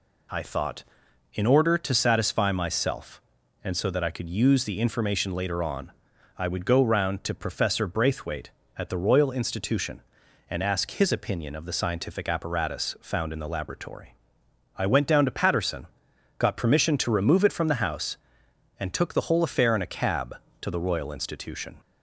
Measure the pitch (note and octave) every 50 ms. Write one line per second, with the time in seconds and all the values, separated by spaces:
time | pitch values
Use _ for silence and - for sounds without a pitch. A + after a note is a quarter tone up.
0 | _ _ _ _ _ _ - E2+ E2 - - F2+ D2 C#2+ B1+ - - _ _ _
1 | _ _ _ _ _ _ - - G#2 A2+ C3+ D3+ D#3 E3 E3+ E3 - - B2 -
2 | - B2 A#2 A2 G#2+ - - - G#2 G2 F#2+ F#2 F2 E2+ - - - E2 A#1 A1+
3 | - - - - _ _ _ _ _ _ _ _ - G2+ F2+ - - G2 F2 F2+
4 | E2+ E2+ D#2+ - F2+ E2+ F2 G#2 A#2+ C3+ C#3 C3 - - F#2+ F#2 A#2 A2+ - A#2+
5 | A2 G#2 G#2 - - G2 F2+ F2+ F#2 F2 E2+ F2 E2+ D#2 C#2+ C#2 C#2+ - _ _
6 | _ _ _ _ _ _ _ - F#2 F2+ F2 F2+ F#2 - B2 C3+ C3 A2+ A2+ G#2
7 | G2 F#2+ G2 F#2+ _ - G2 - - F#2+ - - A#2+ G#2 - - A2 F#2 - A2
8 | A#2 C#3 C3 - - E2 D2+ C2+ - - _ _ _ _ _ - F#2 - - F2
9 | F2+ G#2 B2 C#3+ D3 C3+ A#2+ C3 A#2 - - A2 - - A#2 G2+ - - B1 -
10 | _ _ _ _ _ _ _ _ _ _ F2+ F2 F#2 G2+ G2 F#2 - - - -
11 | G3+ F3+ B2 - - - G2 E2+ D#2 D2 C#2+ D#2 D#2 E2 E2 - G#2 F2 E2+ E2
12 | - - - - F2+ - E2+ D#2+ - F#2 F2 E2+ E2 D2+ C#2+ C#2 - - - -
13 | - - - F2+ E2 D#2+ D#2+ D#2 D#2 D#2 E2 D#2 D2 C2+ C2+ - - - G#1 G1+
14 | - - - _ _ _ _ _ _ _ _ _ _ _ _ - F#2+ G2 A2+ C#3+
15 | C#3+ - D#3+ D3 C#3+ B2+ - - - F#3+ D#3+ A2+ G2 - - C2 - - _ _
16 | _ _ _ _ _ _ _ _ - G#2 - - - A#2 C3+ D#3 - - D3+ C3+
17 | - B2 A2 G2 G2 A2+ E3 F#3+ F#3+ F#3+ - - E3 D#3+ C#3+ A2 G#2+ E2+ D2+ D2
18 | - - - _ _ _ _ _ _ _ _ _ _ _ _ _ G#2+ F#2 - -
19 | F3 - - C#3 - - E3 E3+ E3+ - - - B2 A#2 A2+ G2+ F2+ - - -
20 | - G#2+ F2 C#2+ B1+ B1 - - _ _ _ _ - G2+ E2+ E2+ F2 F#2 F2 E2
21 | D2 D2 D2 C#2 - - D#2 - - D#2+ D2+ - - - - - _ _ _ _